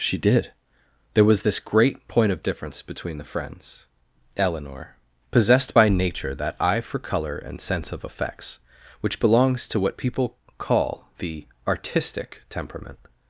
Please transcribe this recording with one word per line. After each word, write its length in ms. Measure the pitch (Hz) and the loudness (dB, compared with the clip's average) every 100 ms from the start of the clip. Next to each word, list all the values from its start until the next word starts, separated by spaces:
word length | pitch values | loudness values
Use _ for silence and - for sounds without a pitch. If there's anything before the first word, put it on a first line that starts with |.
She 160 | - 90 | -4 0
did. 340 | 101 120 - _ _ _ _ _ _ | 2 2 0 _ _ _ _ _ _
There 100 | - | 4
was 200 | 104 107 | 6 4
this 160 | 110 - | 2 -2
great 480 | - 110 127 - - | 0 2 2 0 -2
point 240 | - 107 | 2 2
of 100 | 87 | 0
difference 400 | - 87 78 - | -4 -4 -8 -10
between 380 | - - 87 78 | -10 -8 -6 -8
the 40 | |
friends. 640 | 71 85 - 78 - - _ _ _ _ _ | -6 -8 -8 -12 -16 -18 _ _ _ _ _
Eleanor 600 | - 95 80 71 67 - _ _ _ _ | -2 -2 -2 -8 -12 -14 _ _ _ _
possessed 460 | 120 104 131 - | 2 6 4 6
by 160 | 120 107 | 4 6
nature 460 | 92 90 - 67 | 4 0 -2 -8
that 200 | 67 78 - | -4 -6 -2
eye 180 | 87 107 | 0 0
for 200 | - 135 | -4 -10
color 380 | - 87 78 73 | -2 -2 -2 -6
and 240 | - 76 | -8 -8
sense 300 | - 92 - | -2 -2 -4
of 140 | 80 | -8
effects 540 | - - - - - - _ _ - - | -10 -6 -8 -6 -10 -10 _ _ -20 -6
which 180 | 104 - | -4 0
belongs 480 | 110 117 131 123 - | 4 6 4 2 -2
to 120 | 107 | 0
what 180 | 95 - | 0 -2
people 400 | 127 - 123 _ _ _ | -4 -2 -4 _ _ _
call 540 | - 117 71 - _ - | 0 0 0 -6 _ -8
the 280 | 85 80 - _ - | -8 -8 -12 _ -4
"artistic" 760 | 92 - 160 - - - - _ | -2 0 -2 -2 -6 -10 -14 _
temperament. 480 | - 76 76 73 69 - _ | -10 -8 -10 -12 -16 -20 _